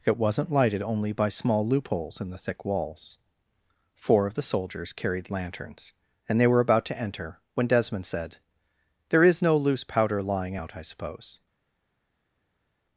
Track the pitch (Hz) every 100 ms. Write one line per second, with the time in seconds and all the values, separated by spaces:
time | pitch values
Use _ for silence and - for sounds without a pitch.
0 | - 127 107 104 156 143 120 101 101 110
1 | 104 104 104 - 123 107 110 135 - 90
2 | 78 - 92 87 - 92 98 98 76 82
3 | - - _ _ _ _ _ _ _ _
4 | - 110 101 110 - 98 92 87 85 -
5 | 104 92 90 98 90 - - - - _
6 | _ _ - 110 120 123 120 113 - -
7 | 107 - 82 - _ - 120 123 110 101
8 | 87 87 82 - _ _ _ _ _ _
9 | _ 165 175 165 175 156 139 135 - 113
10 | 107 104 98 95 92 95 82 87 80 -
11 | 78 - - - _ _ _ _ _ _
12 | _ _ _ _ _ _ _ _ _